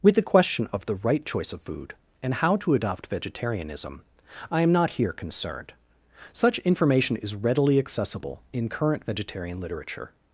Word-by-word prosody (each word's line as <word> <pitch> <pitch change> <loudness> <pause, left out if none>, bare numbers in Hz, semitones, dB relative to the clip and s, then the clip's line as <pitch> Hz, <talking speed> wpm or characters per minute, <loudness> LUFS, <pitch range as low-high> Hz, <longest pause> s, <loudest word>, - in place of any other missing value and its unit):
With 205 +2 +8
the 220 - +4
question 185 - +4
of 100 -2 -5
the - - -1
right 95 - 0
choice - - -1
of - - -12
food, - - -11 0.3
and 130 0 -1
how 165 +8 +3
to 190 -7 +1
adopt 110 -8 -1
vegetarianism, 90 -12 -6 0.5
I 160 - +2
am 165 +1 +5
not 175 -2 +4
here 115 -8 -1
concerned; - - -1 0.6
such 235 0 +4
information 135 -9 +3
is 105 -1 -5
readily 135 +6 +3
accessible 100 - -1
in 115 -2 -3
current 150 0 -1
vegetarian 95 -4 -6
literature. 85 - -9
130 Hz, 165 wpm, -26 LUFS, 105-165 Hz, 0.6 s, With